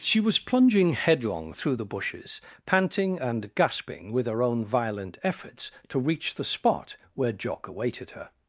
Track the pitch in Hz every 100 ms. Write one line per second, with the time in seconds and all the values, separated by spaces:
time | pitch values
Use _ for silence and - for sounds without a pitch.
0 | - 220 214 - - 254 254 208 180 139
1 | - 156 113 85 80 - 139 120 101 101
2 | - - - - - - - 190 185 -
3 | 190 180 127 117 104 - 156 - - 76
4 | 92 123 117 113 123 120 104 123 117 101
5 | 95 - 190 - - - - - _ 135
6 | 131 165 - - - - 240 76 - -
7 | _ - 120 101 98 - - 92 120 -
8 | 92 95 82 _